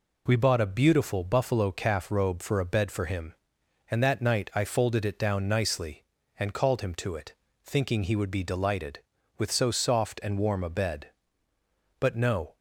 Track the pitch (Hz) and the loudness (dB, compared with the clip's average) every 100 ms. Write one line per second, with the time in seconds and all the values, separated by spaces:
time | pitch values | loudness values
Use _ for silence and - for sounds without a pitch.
0 | _ _ - 123 131 123 104 95 147 156 | _ _ 2 4 4 4 2 4 4 4
1 | - 98 90 127 - 117 101 - 113 98 | 2 -4 2 0 2 2 2 0 0 0
2 | - 104 95 90 - 101 90 110 101 - | 0 0 0 -2 -2 -2 2 0 0 -4
3 | 85 92 80 - _ _ _ _ _ 117 | -4 -4 -8 -16 _ _ _ _ _ 0
4 | 135 123 120 110 95 104 104 - 123 117 | 0 2 0 0 0 -4 -2 0 2 2
5 | 101 - 107 101 98 110 107 - 82 - | -2 -2 -2 0 0 0 0 -4 -8 -10
6 | _ _ _ - 101 - 135 127 95 85 | _ _ _ -6 -6 0 0 0 -4 -6
7 | 101 78 - - _ _ - 143 131 113 | -6 -8 -10 -20 _ _ -4 -2 0 0
8 | 95 107 101 98 90 90 98 98 76 - | 0 0 0 -2 -2 0 0 0 -6 -12
9 | _ _ _ - 110 - 127 - - 120 | _ _ _ -6 -4 0 0 2 2 2
10 | 107 - 104 101 104 98 87 85 92 76 | 0 -4 -4 0 0 0 -2 -2 -2 -4
11 | - _ _ _ _ _ _ _ _ _ | -12 _ _ _ _ _ _ _ _ _
12 | 131 117 120 101 78 _ | -2 0 0 0 -4 _